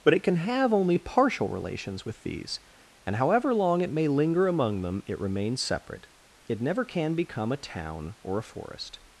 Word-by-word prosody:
But - - +9
it - - +3
can 195 -4 +3
have 245 +7 +2
only 185 -4 +5
partial 255 +6 +3
relations 95 -1 -7
with - - -10
these, - - -6 0.5
and 100 +3 -2
however 230 - +4
long 180 -5 +3
it 180 - -1
may 155 +1 +2
linger 160 +6 +4
among 130 - +1
them 90 +2 -4
it - - -6
remains 100 +5 -2
separate; - - -4 0.4
it 115 -1 -3
never 200 - +1
can 165 -6 -1
become 125 -10 -2
a 135 - -1
town 80 - -9
or 95 +1 -3
a 110 - -3
forest. - - -11
150 Hz, 190 wpm, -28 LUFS, -, 0.5 s, But